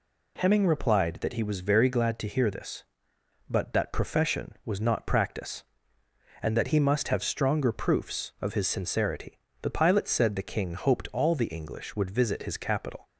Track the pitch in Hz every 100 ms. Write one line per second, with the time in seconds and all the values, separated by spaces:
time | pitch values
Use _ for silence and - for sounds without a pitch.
0 | _ _ _ - 185 208 196 156 - 104
1 | 85 80 - 110 104 95 92 104 131 123
2 | 117 113 104 - 117 95 - - _ _
3 | _ _ _ _ _ 110 - 101 - -
4 | 104 - 160 - - - - 101 113 110
5 | - 117 98 - - - _ _ _ _
6 | _ _ _ - 113 110 - 151 139 143
7 | - 101 - - 135 156 131 - - 117
8 | - - - _ 104 104 95 107 90 -
9 | 101 76 - _ _ _ 120 - 165 202
10 | - - 113 98 - - 90 85 - 123
11 | - 120 151 156 120 80 78 - - 107
12 | 95 107 117 98 - - - 104 - -
13 | _